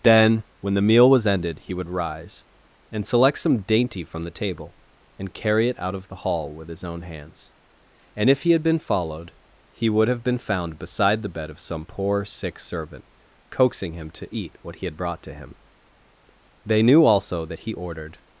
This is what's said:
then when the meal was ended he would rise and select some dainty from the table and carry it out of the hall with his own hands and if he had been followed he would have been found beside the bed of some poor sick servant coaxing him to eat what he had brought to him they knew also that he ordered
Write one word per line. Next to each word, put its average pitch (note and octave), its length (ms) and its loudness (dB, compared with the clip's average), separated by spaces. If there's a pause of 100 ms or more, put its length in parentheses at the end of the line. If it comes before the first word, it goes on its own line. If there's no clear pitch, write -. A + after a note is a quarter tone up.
then A2+ 400 6 (180)
when G2 120 -2
the G2 80 2
meal A#2 280 8
was B2 180 4
ended F2 360 0
he F#2+ 100 -8
would F2 160 -6
rise E2 560 -6 (460)
and G#2+ 140 -4
select B2+ 340 4
some C#3 200 2
dainty A2 440 0
from E2 200 -8
the E2+ 80 -6
table E2+ 440 -8 (440)
and G2 140 -8
carry A2 360 0
it B2+ 100 -6
out F#2 160 -4
of F#2+ 120 -10
the F#2 100 -14
hall D#2+ 360 -4
with D#2+ 160 -12
his E2 140 -12
own E2+ 200 -8
hands D2+ 500 -14 (640)
and G#2+ 140 2
if C#3 120 2
he F3 100 2
had E3 120 2
been D#3+ 160 2
followed E2+ 540 -4 (380)
he A2+ 180 -2
would G#2+ 180 4
have A#2+ 160 -2
been B2+ 160 0
found F2 400 -4
beside G#2 420 0
the G2+ 80 -6
bed D#2+ 220 -8
of D#2 80 -14
some D#2+ 260 -8
poor G2+ 400 -2
sick - 320 -8
servant D#2+ 480 -10 (460)
coaxing A#2+ 420 0
him D#2+ 160 -10
to - 260 -14
eat F#2+ 280 -6
what E2+ 140 -12
he F#2+ 100 -6
had D#2 100 -8
brought E2+ 240 -6
to D#2 140 -14
him C#2+ 200 -16 (1080)
they A2 160 2
knew C#3 240 8
also G2 400 2
that D#2+ 160 -10
he A2 140 -6
ordered E2 420 -10 (220)